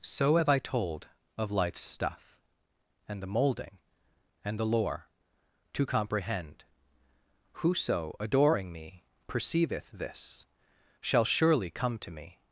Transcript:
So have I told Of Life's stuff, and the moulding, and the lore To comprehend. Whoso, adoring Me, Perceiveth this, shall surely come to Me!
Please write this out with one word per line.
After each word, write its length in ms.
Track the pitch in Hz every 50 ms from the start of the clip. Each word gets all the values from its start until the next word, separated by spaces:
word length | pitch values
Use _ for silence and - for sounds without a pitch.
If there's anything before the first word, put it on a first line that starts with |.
So 360 | - - - - 139 143 156
have 120 | 170 160
I 120 | 151 139 135
told 480 | - - - 120 98 87 80 78 - - _ _ _ _ _
Of 140 | - 110 101
Life's 300 | 104 101 90 87 - -
stuff, 560 | - - - - 95 80 82 - - _ _ _ _ _ _ _ _ _ _ _ _ _ _ _ _
and 140 | - 104 101
the 60 | 95
moulding, 500 | 95 101 117 139 143 120 - - 73 - - _ _ _ _ _ _ _ _ _ _ _ _ _
and 120 | 104 110
the 80 | 104 113
lore 440 | 110 113 113 104 82 73 - - _ _ _ _ _ _ _ _ _ _ _ _ _ -
To 120 | - 139
comprehend. 800 | - - 117 104 - 110 104 87 113 110 92 82 76 - - - _ _ _ _ _ _ _ _ _ _ _ _ _ _ _ _ _
Whoso, 640 | _ - - 170 180 - - - 107 87 80 78 - -
adoring 520 | 107 107 131 135 143 147 160 104 95 90
Me, 320 | 85 80 80 80 - - _ _ _ _ _
Perceiveth 640 | - - 120 - - - 170 170 127 104 76 - -
this, 540 | - 90 82 - - - - - - - - _ _ _ _ _ _ _ _ _ _ _
shall 240 | - - - 123 113
surely 460 | - - - 160 165 160 123 98 85
come 280 | _ - 127 123 117 110
to 120 | - -
Me! 280 | 85 78 73 87 - _ _ _